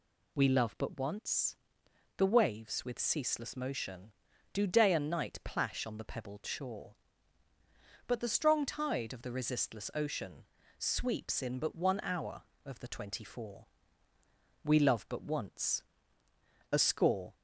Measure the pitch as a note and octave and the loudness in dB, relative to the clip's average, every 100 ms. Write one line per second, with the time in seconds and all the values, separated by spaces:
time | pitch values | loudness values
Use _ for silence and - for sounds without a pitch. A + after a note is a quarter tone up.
0 | _ _ _ - C#3 C3 A#2 - - E3+ | _ _ _ 4 6 6 2 0 -4 -2
1 | C3+ G#3 - - - - _ _ _ _ | -4 -4 -4 -2 -2 -6 _ _ _ _
2 | _ - F#3+ A#3 D#3+ G#2+ A2 - B2+ A#2+ | _ 0 4 6 4 0 -8 -6 -6 -4
3 | - D#3 B2+ - A2+ B2+ C3 C3+ - F#2 | -2 -2 -2 -6 -6 -6 -4 -4 -6 -10
4 | G#2 _ _ _ _ - G3+ A3+ G#3 E3 | -14 _ _ _ _ -2 4 6 6 4
5 | D3 E3+ A#2 - - - B2 - A2 G#2+ | 2 -2 -4 -6 -6 -2 -2 -4 -8 -8
6 | A2 - G#2 G2+ - - C3 G#2+ G#2 _ | -6 -8 -8 -12 -10 -8 -8 -8 -12 _
7 | _ _ _ _ _ _ _ _ - - | _ _ _ _ _ _ _ _ -20 -20
8 | - B3 A#3+ - D#4 D#4 C#4+ - D4+ D#3+ | -4 -2 0 4 4 4 2 -2 -2 0
9 | A2+ A#2+ B2 B2 B2 B2+ - A2 - - | -2 -6 -4 -4 -2 -2 -4 -6 -6 -4
10 | D3+ - G2 D2+ - _ _ _ - - | -2 -4 -6 -10 -20 _ _ _ -4 0
11 | B3 G3+ - - B2+ B2+ G#3 D#3+ F#3 G3 | 0 0 -2 -4 -2 -2 -2 0 0 0
12 | F#3+ F3+ A2 - _ _ C#3 C3 B2+ - | -2 -4 -4 -8 _ _ -12 -10 -8 -8
13 | G2+ - A2+ - G#2+ G2 - _ _ _ | -8 -8 -10 -10 -10 -12 -18 _ _ _
14 | _ _ _ _ _ _ D3+ D3+ C#3+ A#2 | _ _ _ _ _ _ 4 6 8 4
15 | - B2 F#2 D3+ G2 - - - _ _ | 0 -8 -2 -4 -4 -6 -4 -4 _ _
16 | _ _ _ _ _ _ _ D3 - - | _ _ _ _ _ _ _ 2 2 4
17 | E3 G2+ F2+ _ | 4 4 -6 _